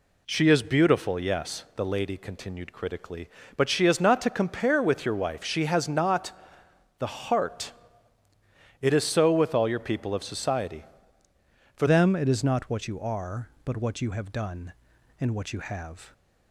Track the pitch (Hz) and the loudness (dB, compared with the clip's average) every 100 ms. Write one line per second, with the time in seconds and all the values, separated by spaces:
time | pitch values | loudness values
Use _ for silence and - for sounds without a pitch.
0 | _ _ - - 156 147 113 135 165 131 | _ _ -8 2 6 6 4 4 6 4
1 | - 90 90 90 78 - - - 95 98 | 2 -2 -2 -2 -4 -12 -12 -6 -4 -2
2 | 98 95 - 92 98 90 90 - 92 87 | -4 -6 -10 -12 -10 -10 -12 -8 -8 -8
3 | - 85 85 - - - 135 - 175 170 | -10 -12 -12 -18 -14 -2 0 4 4 6
4 | 185 247 233 - 185 - 240 302 208 135 | 4 4 0 -2 -4 0 0 2 2 0
5 | 123 104 87 78 - 165 151 170 151 151 | -2 -2 -2 -4 -6 -4 0 0 0 0
6 | 180 180 - - - - _ _ _ _ | 0 0 -4 -18 -20 -20 _ _ _ _
7 | 117 - - 233 90 - - - _ _ | -8 -8 -2 0 0 -6 -14 -14 _ _
8 | _ _ _ _ _ _ - _ 135 147 | _ _ _ _ _ _ -20 _ 2 2
9 | - 170 160 165 151 127 113 117 - 107 | 2 4 4 4 2 2 2 -2 -2 -4
10 | 101 98 - 101 - 131 95 - - - | -2 -6 -6 -4 -2 -2 -4 -10 -16 -20
11 | _ _ _ _ _ _ _ - 139 160 | _ _ _ _ _ _ _ -2 4 6
12 | 180 190 135 123 135 127 - 110 - 98 | 6 4 2 2 2 0 -2 -6 -6 -6
13 | 113 110 90 107 117 _ - 110 117 - | -4 -4 -6 -8 -10 _ -8 -4 -4 -2
14 | 120 98 98 117 101 90 90 - _ _ | -4 -4 -6 -6 -6 -8 -12 -16 _ _
15 | _ _ 123 107 98 101 - 95 82 80 | _ _ -2 -2 -4 -8 -8 -8 -10 -14
16 | - _ _ _ _ | -20 _ _ _ _